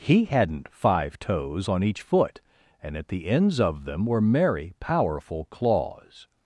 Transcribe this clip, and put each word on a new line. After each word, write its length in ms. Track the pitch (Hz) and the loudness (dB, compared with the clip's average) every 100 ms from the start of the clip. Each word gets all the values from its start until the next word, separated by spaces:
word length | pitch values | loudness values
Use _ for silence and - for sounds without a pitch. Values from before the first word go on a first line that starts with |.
He 220 | - 196 | 6 4
hadn't 420 | 220 135 92 76 - | 4 2 2 -2 -12
five 460 | _ 110 90 71 - | _ 2 2 -2 -8
toes 500 | - 90 69 80 98 | -4 -2 -2 -6 -2
on 140 | 90 | 0
each 180 | 104 104 | 0 -2
foot, 400 | - 185 135 - _ _ _ _ | 0 0 0 -4 _ _ _ _
and 160 | 76 76 | -10 -10
at 120 | 78 | -6
the 180 | 92 82 | -8 0
ends 320 | 131 202 143 | 2 2 2
of 260 | 95 76 | 0 0
them 220 | 69 78 117 | -8 -4 -2
were 120 | 117 | 2
merry 540 | 107 135 180 85 82 - | 2 4 2 -2 -8 -12
powerful 680 | - 165 98 76 - 80 78 | -4 0 0 -2 -6 -10 -10
claws. 760 | - 120 98 - - - - - _ | -2 0 2 0 -10 -20 -20 -20 _